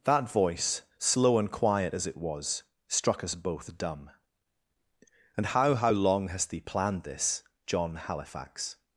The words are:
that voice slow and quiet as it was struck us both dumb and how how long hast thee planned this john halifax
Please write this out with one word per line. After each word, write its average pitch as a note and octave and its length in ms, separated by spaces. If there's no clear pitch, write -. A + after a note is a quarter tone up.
that C3+ 280
voice F2+ 500
slow B2+ 400
and G#2 140
quiet G2+ 440
as F2+ 140
it D#2+ 80
was D2+ 480
struck - 340
us F2+ 140
both E2+ 420
dumb D2+ 320
and G2 120
how C3+ 280
how A2+ 160
long G2 380
hast F#2 240
thee E2 80
planned F#2+ 420
this - 400
john E2+ 300
halifax - 840